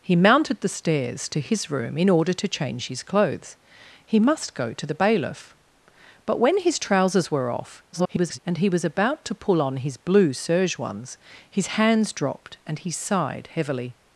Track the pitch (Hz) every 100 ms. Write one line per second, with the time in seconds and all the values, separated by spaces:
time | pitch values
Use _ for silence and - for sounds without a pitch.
0 | - 175 196 269 311 226 196 - - 151
1 | 120 123 - 151 131 214 - 139 120 139
2 | 190 170 165 175 196 - 131 123 - 127
3 | - 196 185 160 - - _ - - -
4 | _ 220 233 311 - - 117 - 147 143
5 | 196 220 127 - - _ _ _ _ _
6 | - - - - 247 392 349 285 - 196
7 | 190 190 - 143 123 120 - - _ 160
8 | 180 170 175 - - 170 202 180 170 190
9 | 214 311 - 220 - 170 135 131 143 127
10 | - 202 170 127 - 170 185 - 117 101
11 | 123 - - - - - 175 - 220 226
12 | 208 - 139 - - - - 156 180 -
13 | - 190 139 123 - - 143 127 123 -
14 | _